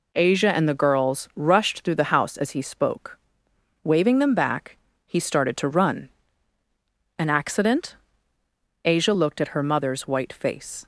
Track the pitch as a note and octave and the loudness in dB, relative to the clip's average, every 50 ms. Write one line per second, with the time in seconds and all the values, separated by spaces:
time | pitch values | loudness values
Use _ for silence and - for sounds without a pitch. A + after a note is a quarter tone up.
0 | _ _ _ E3 F3 F3+ F#3+ F#3 G#3+ G#3 - - D#3+ D3+ C#3+ C#3 D3 C#3+ C#3 C3+ | _ _ _ 2 2 2 2 4 2 2 2 2 0 0 2 2 2 2 2 2
1 | C3 C3 C3+ - - - _ - D3 D#3 F3+ G#3 G#3 - - - _ F#3 D#3+ D3+ | 2 0 -2 -4 -8 -12 _ -4 2 4 4 4 2 0 -6 -4 _ -4 0 0
2 | D3 - E3 C#3+ A2 - - - C#3+ - - C#3+ C3 - - _ C#3+ - - - | 0 2 2 2 2 0 -4 -6 -6 -4 -4 -8 -8 -8 -4 _ -2 -2 -2 -6
3 | _ - - _ _ _ _ _ _ _ _ _ _ _ _ _ _ D#3+ D#3 D#3+ | _ -20 -20 _ _ _ _ _ _ _ _ _ _ _ _ _ _ 0 2 2
4 | F#3 A#3 B3+ C4+ C#4+ C#4+ B3 F3 C#3+ B2+ A#2 C#3+ _ - - _ _ _ _ _ | 4 4 4 4 2 2 2 2 0 0 -2 -4 _ -14 -20 _ _ _ _ _
5 | _ _ - E3+ - - - D3 C3+ C3 C#3+ - - C#3+ C#3 F3 G3 D#3+ G#2 - | _ _ -4 -4 -2 0 0 0 0 0 -2 -2 -4 -2 0 2 0 0 0 -4
6 | C3+ - _ _ _ _ _ _ _ _ _ _ _ _ _ _ _ _ _ _ | -10 -18 _ _ _ _ _ _ _ _ _ _ _ _ _ _ _ _ _ _
7 | _ _ _ - D#3+ D#3 D3 D3 D3 - - - G3 A3 B3 E4 - - - _ | _ _ _ -4 -2 0 0 0 0 -2 -2 0 2 2 0 0 -2 -8 -18 _
8 | _ _ _ _ _ _ _ _ _ _ _ _ _ _ _ _ _ E3+ E3+ E3+ | _ _ _ _ _ _ _ _ _ _ _ _ _ _ _ _ _ 0 2 2
9 | E3 G#3+ G#3 F#3 D#3+ D3 - - D3+ - - D3+ C#3+ D3 D3+ D3+ C#3 C3 C3 C3+ | 2 0 2 2 0 0 0 -4 -6 -4 -2 -4 -2 0 0 0 0 -2 -4 -6
10 | - - C3+ C3 C3+ - - - - C3 - - - - - - - | -6 -4 -4 -4 -4 -6 -10 -4 -4 -4 -4 -6 -14 -16 -16 -16 -16